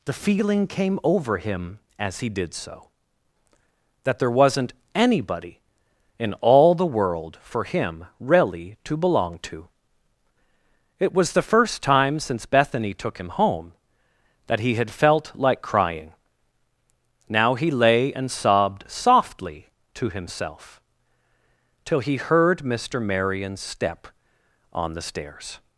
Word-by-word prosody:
The - - -4
feeling 205 0 0
came 190 +1 -2
over 205 - +1
him 95 -2 -8 0.2
as 100 -3 -5
he 120 - -3
did 95 -6 -6
so, - - -12 1.1
that - - -1
there 125 -2 0
wasn't 135 0 +3 0.2
anybody 205 - 0 0.6
in 115 -3 -4
all 145 +6 +8
the 180 -2 -1
world 85 -7 -3
for - - -5
him 80 +1 -4
really 110 - +1
to 150 - -4
belong 155 - 0
to. 80 +1 -12 1.3
It 190 0 0
was 185 -2 +2
the 180 - +3
first 225 0 +2
time 135 +2 +4
since 125 -7 -6
Bethany 135 -7 +1
took - - -8
him 90 -2 -11
home 85 -1 -1 0.7
that 115 -2 -1
he 120 0 0
had 115 -1 -2
felt 150 +3 +3
like 130 -2 +1
crying. 80 -1 -1 1.2
Now 110 +4 +3
he 165 +4 -1
lay 120 +1 +4
and 130 -1 -6
sobbed 100 -2 +2
softly 95 - +1 0.3
to - - -4
himself - - -10 1.0
till - - 0
he 140 -2 -2
heard 165 +3 +3
Mister 120 +1 -4
Marion's 95 -1 -3
step - - -6 0.6
on 85 -1 -5
the 85 - -10
stairs. 75 -3 -10
120 Hz, 130 wpm, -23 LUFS, 95-155 Hz, 1.3 s, all